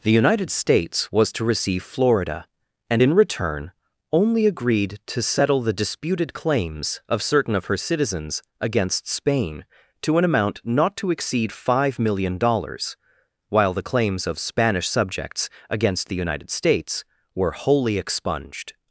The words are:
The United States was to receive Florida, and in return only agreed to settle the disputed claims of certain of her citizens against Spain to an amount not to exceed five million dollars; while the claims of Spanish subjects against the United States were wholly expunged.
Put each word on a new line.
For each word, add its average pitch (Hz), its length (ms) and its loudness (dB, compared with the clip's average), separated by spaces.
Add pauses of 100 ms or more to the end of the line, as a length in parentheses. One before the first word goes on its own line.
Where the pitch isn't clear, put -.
The 110 160 6
United 190 300 2
States - 640 0
was 107 220 2
to 113 120 -4
receive 101 380 0
Florida, 98 640 0 (420)
and 120 140 4
in 139 140 6
return 85 580 0 (400)
only 220 340 2
agreed 113 600 0
to - 160 -4
settle 139 380 2
the 113 120 0
disputed 156 600 -4
claims 82 760 -2
of 110 120 0
certain 123 360 0
of 90 80 0
her 98 120 0
citizens 101 640 -4 (200)
against 107 480 -2
Spain 95 560 -2 (380)
to 156 140 2
an 175 60 4
amount 117 420 2
not 143 320 2
to 185 140 -2
exceed 117 400 -2
five 131 500 0
million 98 380 0
dollars; 95 580 -2 (540)
while 101 240 4
the 90 160 -4
claims 104 380 0
of 82 100 -4
Spanish 107 500 0
subjects - 640 -4 (180)
against 101 420 0
the 90 120 -4
United 78 300 -4
States - 520 -2 (300)
were 90 200 0
wholly 127 440 2
expunged. 76 760 -6 (160)